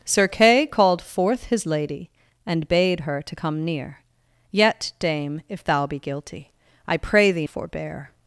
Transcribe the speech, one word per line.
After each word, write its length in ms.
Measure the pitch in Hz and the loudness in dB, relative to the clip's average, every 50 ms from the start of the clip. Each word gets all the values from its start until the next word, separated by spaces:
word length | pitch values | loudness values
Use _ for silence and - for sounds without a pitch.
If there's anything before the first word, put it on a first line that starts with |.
| _ | _
"Sir 240 | - - 208 196 | 0 2 2 2
Kay 380 | 190 - - 220 226 240 262 311 | 2 4 6 6 8 8 6 4
called 360 | 294 - - 202 185 180 170 | 0 2 4 4 4 4 0
forth 440 | - - - - 180 196 247 247 - | -4 -8 -4 -2 0 0 0 -2 -2
his 200 | - 233 214 - | -4 -4 -2 -2
lady, 440 | 160 156 151 147 147 147 143 175 _ _ _ _ _ _ _ _ | -4 -4 -4 -4 -6 -8 -12 -12 _ _ _ _ _ _ _ _
And 220 | 214 170 165 156 | -4 -4 -4 0
bade 340 | _ 175 175 185 185 180 165 | _ 2 2 4 2 0 -2
her 200 | 143 156 143 139 | -4 -6 -6 -6
to 140 | 147 - - | -8 -10 -10
come 300 | - - 160 151 156 160 | -6 -4 -4 -4 -2 -4
near: 360 | 165 165 139 131 139 139 _ _ _ _ _ _ _ _ _ _ _ | -4 -4 -6 -8 -12 -16 _ _ _ _ _ _ _ _ _ _ _
'Yet 400 | - 196 214 220 - _ - - _ | 2 4 4 4 2 _ -10 -12 _
dame, 440 | _ - 165 156 147 143 143 147 156 - _ | _ -2 -2 -2 -2 -4 -6 -8 -8 -10 _
if 140 | 208 - _ | -12 -8 _
thou 220 | - 156 143 143 | 0 0 0 0
be 140 | 143 147 139 | -2 -6 -8
guilty, 500 | - 143 139 143 - - - - 143 _ _ _ _ _ _ _ _ | -6 -8 -8 -8 -10 -12 -16 -16 -18 _ _ _ _ _ _ _ _
I 100 | - 165 | -4 -4
pray 340 | 160 - - - 208 208 196 | -4 -2 2 4 4 4 4
thee 160 | 185 165 151 | 2 0 -4
forbear.' 720 | - - - - 165 - - 156 151 151 - 139 - _ _ _ | -6 -6 -10 -10 -8 -10 -10 -10 -10 -12 -14 -14 -18 _ _ _